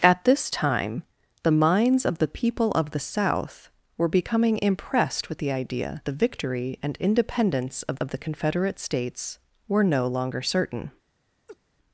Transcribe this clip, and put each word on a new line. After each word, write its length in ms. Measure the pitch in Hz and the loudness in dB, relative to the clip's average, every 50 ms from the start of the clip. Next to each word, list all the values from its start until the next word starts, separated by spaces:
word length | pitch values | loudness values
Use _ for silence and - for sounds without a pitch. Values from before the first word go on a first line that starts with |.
| - | 8
At 200 | 180 180 - _ | 6 6 6 _
this 260 | 247 277 - - - | 4 4 4 0 -8
time 540 | - - - 143 127 110 87 107 110 151 - _ _ _ _ _ _ _ - | -6 -2 -2 0 0 0 -2 -2 -4 -6 -8 _ _ _ _ _ _ _ 0
the 80 | 160 | 2
minds 540 | 156 156 156 160 175 202 233 254 262 254 - | 4 6 6 4 4 4 4 4 4 4 2
of 120 | - 170 | 0 0
the 100 | - 160 | 0 -2
people 440 | 151 - - - 233 226 - 233 220 | -2 0 -2 -2 -2 0 0 0 2
of 180 | - 160 156 147 | 2 0 -2 0
the 100 | - 151 | -4 -6
South 680 | - - - 214 208 170 87 90 - 151 - - - - _ _ _ _ _ | -6 -4 -2 -2 0 0 0 0 -2 -6 -12 -20 -20 -20 _ _ _ _ _
were 100 | - 170 | -2 -2
becoming 500 | 160 170 185 - - 226 226 233 226 220 - | 2 2 0 0 2 0 2 2 2 2 2
impressed 720 | - 202 190 - - - - 247 - 135 - - - - | 2 0 0 -2 -4 -2 2 2 2 2 -2 -8 -6 -8
with 80 | 180 | -6
the 140 | - 156 139 | -4 -2 -2
idea 500 | 135 131 127 - 127 120 - 69 147 156 _ | -2 -2 -4 -4 -4 -4 -4 -6 -6 -6 _
the 60 | 147 | -6
victory 680 | 135 147 226 254 - - - 131 127 123 123 131 127 _ | -2 0 -2 -2 0 -4 -4 -4 -4 -2 -4 -4 -6 _
and 160 | - 147 - - | -6 -6 -4 0
independence 840 | - 190 214 240 220 - - - 226 190 147 131 127 135 - - - | 0 2 2 2 0 0 0 0 0 2 2 0 -2 -4 -8 -8 -6
of 160 | - 135 | -6 -4
of 160 | - 143 135 | -4 -4 -6
the 80 | - 147 | -6 -6
Confederate 600 | - 160 151 - - 151 - 175 190 196 185 - | -6 -8 -6 -2 -2 -2 0 0 -2 -2 -4 -8
States 600 | - - - 131 123 123 - - - - - _ _ _ _ _ _ - | -8 -4 -4 -4 -4 -4 -8 -10 -12 -12 -14 _ _ _ _ _ _ -2
were 160 | 202 214 208 | 2 2 4
no 220 | 185 151 131 123 | 4 4 2 2
longer 360 | 127 123 127 127 131 131 127 | 0 0 -2 -2 -2 -4 -4
certain. 500 | 131 - - 185 - - - 120 - - - _ _ _ _ _ _ _ _ _ _ - 392 _ _ _ _ _ _ _ | -4 0 0 0 0 0 -4 -8 -8 -10 -12 _ _ _ _ _ _ _ _ _ _ -20 -20 _ _ _ _ _ _ _